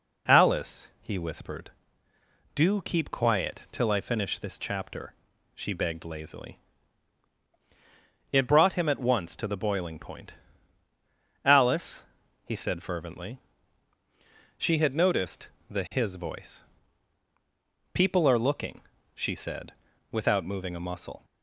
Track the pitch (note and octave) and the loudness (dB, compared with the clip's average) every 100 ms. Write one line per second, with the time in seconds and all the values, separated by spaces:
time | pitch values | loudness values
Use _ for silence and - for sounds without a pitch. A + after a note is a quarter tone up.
0 | _ _ - C#3+ F3 D#2+ - - - _ | _ _ 6 8 8 2 -4 -14 -18 _
1 | - G2 E2 D#2+ - D2+ - _ _ _ | -6 -4 -4 -6 -8 -10 -10 _ _ _
2 | _ _ _ _ _ - F3 G#3 - E3+ | _ _ _ _ _ 0 2 2 -2 -4
3 | D3+ - A#2+ G#2 D#2+ - - - A#2 G2+ | -2 0 2 2 -2 -6 -16 -2 0 0
4 | - A2+ G2 - G2 - - G2 - - | 0 -2 -2 -4 -8 -8 -6 -6 -6 -10
5 | - _ _ _ _ - - F2+ F2 D#2+ | -12 _ _ _ _ -10 -8 -2 -2 -4
6 | E2 D#2 D#2 - - - _ _ _ _ | -8 -10 -10 -12 -14 -16 _ _ _ _
7 | _ _ _ _ _ _ _ _ _ - | _ _ _ _ _ _ _ _ _ -20
8 | _ _ _ C#3 B2+ D3 F#3 F#3 D#3+ C3+ | _ _ _ 0 6 6 6 2 -2 0
9 | B2 A#2 E2+ - G#2 G2+ G#2+ G2 E2+ D#2+ | 2 2 0 -6 -4 -2 -2 -2 -4 -8
10 | - C#2+ - - _ _ _ _ _ _ | -10 -12 -16 -20 _ _ _ _ _ _
11 | _ _ _ _ C#3 C#3+ B2 D#3 - - | _ _ _ _ 6 8 8 2 -4 -12
12 | - _ _ _ - A2+ - F2 - F2 | -18 _ _ _ -6 -4 -2 -4 -4 -6
13 | E2 - F#2 B2+ _ _ _ _ _ _ | -6 -8 -10 -10 _ _ _ _ _ _
14 | _ _ _ - _ _ - D#3+ D3+ C#3 | _ _ _ -20 _ _ 0 2 2 4
15 | F#3 C3 F#2 - - _ _ G2+ F2+ - | 2 2 -2 -8 -16 _ _ -6 -2 -2
16 | A2 F2+ E2+ - - - _ _ _ _ | -2 -2 -8 -8 -12 -18 _ _ _ _
17 | _ _ _ _ _ _ _ _ _ - | _ _ _ _ _ _ _ _ _ 0
18 | F#3 F#3 D3+ A#2+ A#2+ - D#2 - - _ | 2 4 4 4 2 0 -8 -10 -20 _
19 | _ - - F2+ - D2 - - _ _ | _ -8 -6 -4 -6 -8 -10 -18 _ _
20 | _ A2+ A#2 G2+ E2+ G2 F2+ F2 F2+ F2+ | _ -2 2 0 0 -6 -6 -6 -6 -6
21 | - - _ _ | -10 -14 _ _